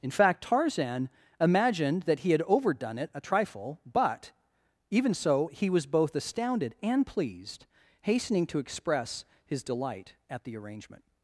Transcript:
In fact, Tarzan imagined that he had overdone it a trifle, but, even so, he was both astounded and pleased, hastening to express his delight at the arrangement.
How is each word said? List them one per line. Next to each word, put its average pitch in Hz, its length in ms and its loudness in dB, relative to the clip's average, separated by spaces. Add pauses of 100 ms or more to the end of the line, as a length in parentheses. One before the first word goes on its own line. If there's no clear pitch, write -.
In 127 100 -6
fact, 190 320 4
Tarzan 135 680 0 (300)
imagined 175 640 2
that 151 160 2
he 185 120 0
had 156 120 4
overdone 160 540 0
it 143 160 -6
a 147 80 -10
trifle, 151 640 -4
but, 156 460 0 (580)
even 240 240 2
so, 151 340 2
he - 240 -2
was 170 160 2
both 156 300 2
astounded 226 680 -2
and 254 240 2
pleased, 101 600 -6 (360)
hastening 208 460 2
to 156 120 -2
express - 680 -4 (200)
his 139 180 -6
delight 120 500 -6 (160)
at 127 140 -10
the 113 120 -10
arrangement. 104 480 -14 (200)